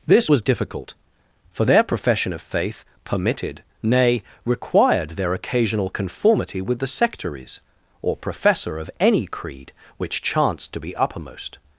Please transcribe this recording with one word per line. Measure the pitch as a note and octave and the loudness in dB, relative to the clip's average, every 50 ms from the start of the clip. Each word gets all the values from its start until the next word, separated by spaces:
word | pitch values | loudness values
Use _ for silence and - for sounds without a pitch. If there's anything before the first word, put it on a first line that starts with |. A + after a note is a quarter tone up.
| _ | _
This | C#3+ F#3 A#3+ A3+ | 6 4 4 6
was | - D3+ A#2+ | 6 4 4
difficult; | - - B2 - G2+ - - D2 B1+ - - _ _ _ _ _ _ _ _ _ _ - | 4 2 0 0 0 -4 -4 -8 -8 -10 -18 _ _ _ _ _ _ _ _ _ _ -16
for | _ - A2 | _ 0 4
their | A2+ C#3+ G#3 A3+ | 6 6 4 4
profession | - - A2 - B2 A2 G#2 - G2 F2 | 4 -2 0 2 0 0 2 0 -4 -4
of | E2 | -6
faith | - - - F2 F2 G#2 G#2+ - - _ _ _ _ | -8 -4 -2 -2 -2 -2 -4 -8 -18 _ _ _ _
permitted, | - G2+ F#2+ F2+ G#2+ - - - D#2 C#2+ - - _ _ _ | -4 -2 0 0 0 -2 -2 -6 -8 -8 -10 -18 _ _ _
nay, | - A2 B2 B2+ B2+ B2 B2 A#2 _ - - _ _ | 0 2 4 4 4 4 2 0 _ -12 -20 _ _
required | A#2+ B2 - - - - F#3+ B3 C4+ C#3+ F#2 D#2+ D#2+ | -2 -2 -2 -4 2 4 4 4 4 2 0 -2 -4
their | D#2+ E2+ F#2+ F2 F#2 | -4 -2 0 0 -2
occasional | F#2 - - - B2 A#2 G#2 A2 G#2+ G2 F2+ | -2 -4 -2 0 0 0 0 0 -2 -2 -2
conformity | - - G2+ F2+ - - - G#3+ A3+ C3 F#2 - - F#2 | -2 -4 -6 -6 -6 2 4 4 4 4 0 -2 -4 -6
with | F#2+ G#2+ B2 A#2+ | -2 -2 -2 -2
the | C3+ | -2
sectaries | B2 - - A#3 A#3 - - - F2 C#2+ C2 B1+ - - - _ _ _ _ _ _ _ _ | -4 0 0 0 -2 -2 -6 -6 -6 -6 -6 -12 -12 -14 -14 _ _ _ _ _ _ _ _
or | - F2+ E2+ | -2 -2 -2
professor | - - F#2+ F2+ - - G3+ - - - F2 D#2 | -2 -4 -6 -6 2 2 2 2 2 -4 -6 -6
of | D#2+ D#2+ F2 - _ | -6 -8 -10 -4 _
any | F#3 A#3 A#3 D3+ G2 | 2 4 4 2 0
creed | - - - - E2 C2+ C2+ C2+ - _ _ - - _ | -2 -8 -8 -8 -10 -10 -12 -16 -20 _ _ -20 -20 _
which | _ F#2 E2+ - - | _ -6 -4 -4 -6
chanced | - - - D#3 D3+ A#2 E2+ - - - - | -4 -2 0 2 2 2 0 -2 -8 -8 -8
to | E2+ | -8
be | D2+ E2+ F2+ | -8 -6 -2
uppermost. | - B2+ - - - D#2 C2+ - - - - - - _ _ _ | -2 -2 -2 -2 -10 -12 -12 -12 -12 -14 -14 -16 -16 _ _ _